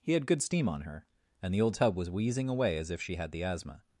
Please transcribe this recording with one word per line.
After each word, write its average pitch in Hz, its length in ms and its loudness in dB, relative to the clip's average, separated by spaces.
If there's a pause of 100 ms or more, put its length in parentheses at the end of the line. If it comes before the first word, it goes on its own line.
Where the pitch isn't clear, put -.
He 156 120 0
had 156 120 2
good 151 160 4
steam 165 260 2
on 73 140 -2
her, 76 240 -10 (360)
and 92 120 -2
the 101 80 4
old 113 140 4
tub 110 200 4
was 87 140 -2
wheezing 120 400 -2
away 127 280 2
as 80 120 -4
if 85 120 -4
she 90 140 -6
had 82 160 -6
the 80 120 -6
asthma. 87 400 -6 (160)